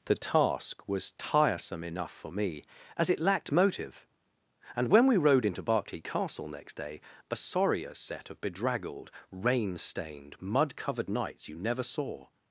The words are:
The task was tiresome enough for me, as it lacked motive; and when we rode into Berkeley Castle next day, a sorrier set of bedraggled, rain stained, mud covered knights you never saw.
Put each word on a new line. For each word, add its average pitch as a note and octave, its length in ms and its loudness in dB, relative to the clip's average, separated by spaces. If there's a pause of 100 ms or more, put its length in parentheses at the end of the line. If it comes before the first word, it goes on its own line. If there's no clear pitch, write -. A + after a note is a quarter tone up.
The G#2 100 4
task - 720 2
was G2 240 -2
tiresome F#2+ 720 0
enough E2+ 280 -4
for - 200 -12
me, F2 320 -2 (340)
as E3+ 120 2
it F3+ 100 2
lacked F3+ 320 0
motive; E3+ 560 0 (680)
and B2 140 0
when A3 160 8
we C4 120 6
rode C#3+ 280 6
into F#2+ 160 0
Berkeley F#2+ 400 0
Castle E3 460 -4
next D2 280 -10
day, D2 260 -8 (280)
a - 60 -2
sorrier G#2+ 580 0
set - 380 -8
of - 100 -12
bedraggled, F#2 680 -4 (200)
rain G2+ 460 0
stained, D2+ 640 -6
mud B2 360 0
covered A#2+ 340 -4
knights G#2 380 -4
you D#2 100 -10
never A#2 260 -2
saw. F#2+ 460 -6 (220)